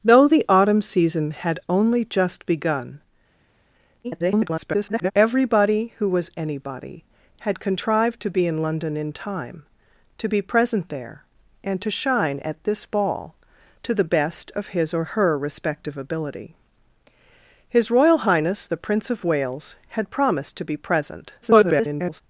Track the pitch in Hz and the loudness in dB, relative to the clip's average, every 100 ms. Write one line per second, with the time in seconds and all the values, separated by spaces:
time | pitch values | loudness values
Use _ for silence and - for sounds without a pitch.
0 | 220 247 285 311 - 190 202 208 - 185 | 8 8 8 4 6 4 6 2 2 0
1 | 170 160 151 156 175 165 - 185 226 240 | 2 0 -4 -4 -4 -4 0 2 2 0
2 | 226 196 180 - - 160 165 139 123 139 | 0 0 0 -2 -4 -2 -2 -4 -6 -16
3 | _ _ _ _ _ _ _ _ _ _ | _ _ _ _ _ _ _ _ _ _
4 | 240 247 175 208 226 160 - 196 - 220 | -12 -2 0 0 0 -4 -2 -4 -2 -4
5 | 277 202 226 254 262 220 202 214 226 _ | 0 2 2 2 2 2 2 0 -4 _
6 | 202 180 170 - 156 143 139 131 135 156 | -2 -2 -4 -8 -6 -6 -10 -12 -12 -16
7 | _ _ _ _ 214 190 202 190 - 214 | _ _ _ _ -6 -4 -2 -2 0 0
8 | 233 226 208 185 175 156 160 160 160 151 | 0 -2 -4 0 0 0 -2 -2 -4 -4
9 | 151 147 202 190 120 160 - _ _ _ | -6 -8 -10 -8 -8 -14 -20 _ _ _
10 | _ - 208 208 190 233 233 214 - 139 | _ -8 -2 -2 2 2 2 0 -4 -10
11 | 113 107 _ _ _ _ 196 190 220 - | -10 -16 _ _ _ _ -6 -4 -4 -4
12 | 277 254 156 139 156 156 - 214 - 208 | -2 0 0 -2 -6 -6 -4 -4 -4 -2
13 | 196 120 87 _ _ _ _ _ - 208 | -2 -4 -8 _ _ _ _ _ -4 -2
14 | 165 165 151 - - - - 180 160 165 | 2 2 0 -4 -8 -10 -6 -2 -2 -2
15 | 160 220 185 147 143 - 160 143 151 143 | -4 0 2 2 -4 -4 -6 -6 -8 -10
16 | 135 160 147 95 110 _ _ _ _ _ | -8 -6 -6 -8 -14 _ _ _ _ _
17 | _ _ _ _ _ _ _ 240 214 240 | _ _ _ _ _ _ _ 0 4 4
18 | 311 330 208 165 156 202 - 165 - 208 | 6 4 4 2 2 -4 -6 -6 -2 -2
19 | - 233 170 151 131 135 - - _ - | -2 -4 0 0 -2 -6 -12 -16 _ -6
20 | 202 - 277 151 139 - 160 151 - 170 | -6 -2 0 0 -4 -10 -8 -8 0 -2
21 | 147 - - - - 220 190 151 147 147 | -2 -12 -18 -14 6 6 8 2 0 -4
22 | 175 160 | -4 -6